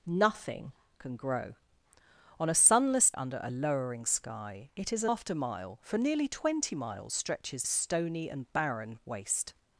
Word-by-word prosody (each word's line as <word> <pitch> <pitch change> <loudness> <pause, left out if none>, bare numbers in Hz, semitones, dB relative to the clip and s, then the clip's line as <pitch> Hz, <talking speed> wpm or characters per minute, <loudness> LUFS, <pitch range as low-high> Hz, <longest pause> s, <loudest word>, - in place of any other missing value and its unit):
Nothing 185 -3 -1 0.3
can 130 -3 -11
grow. 125 -1 -5 0.9
On 160 0 -1
a 165 - 0
sunless 255 +6 +9
under 130 0 -7
a 120 - -7
lowering 125 -3 -4
sky 110 +3 -3
it 195 +3 -6
is 225 0 -1
a 225 - +1
after 230 -4 -2
mile 115 - -7
for 215 - -4
nearly 290 +3 0
twenty 310 +1 -2
miles - - -9
stretches 130 -4 -4
stony 165 +1 -1
and 135 -4 -11
barren 115 -6 -4
waste. 100 - -3
150 Hz, 145 wpm, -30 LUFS, -, 0.9 s, sunless